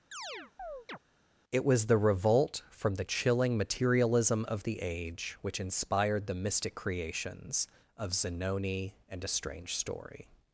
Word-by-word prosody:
It 130 +1 +1
was 125 -6 +5
the 115 - +6
revolt 105 0 +3
from 100 -4 -2
the 95 - -4
chilling 125 +3 +2
materialism 115 +1 +3
of 110 -3 -5
the 110 -2 -4
age 85 +1 -6
which 100 0 -4
inspired 100 +2 +2
the 100 - -4
mystic 95 +2 0
creations 90 -3 -3 0.3
of 100 -5 -4
"Zanoni" 95 +2 -1
and 95 -2 -10
"A 100 - -6
Strange - - -2
Story." - - -6
100 Hz, 125 wpm, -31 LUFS, 95-115 Hz, 0.3 s, the